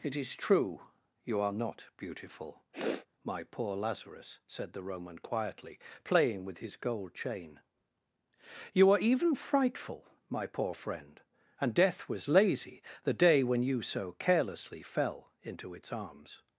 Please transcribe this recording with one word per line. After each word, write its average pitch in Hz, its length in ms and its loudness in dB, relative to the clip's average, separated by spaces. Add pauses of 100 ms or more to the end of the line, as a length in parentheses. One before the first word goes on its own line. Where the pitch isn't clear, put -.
"It 135 120 -2
is 139 200 -4
true 117 460 2 (420)
you 107 160 0
are 101 120 2
not 107 340 -4 (100)
beautiful, - 680 -12 (600)
my 90 180 -6
poor 104 320 -4
Lazarus," 98 720 -6
said - 240 -8
the 101 100 -8
Roman 90 380 -8
quietly, 104 580 -6 (280)
playing 120 400 4
with 95 140 -8
his 107 180 -10
gold 107 360 -4
chain. 87 460 -8 (1120)
"You 190 200 8
are 208 80 6
even 262 360 4
frightful, 254 720 0 (220)
my 113 180 -2
poor 95 260 -2
friend; 76 460 -8 (400)
and 120 160 0
death 175 360 2
was 107 200 -4
lazy 175 540 4 (220)
the - 100 2
day 151 280 6
when 123 200 2
you 131 180 0
so 98 320 -4
carelessly 101 720 0
fell 101 480 -4 (100)
into 95 320 -10
its - 180 -14
arms. 101 520 -10 (160)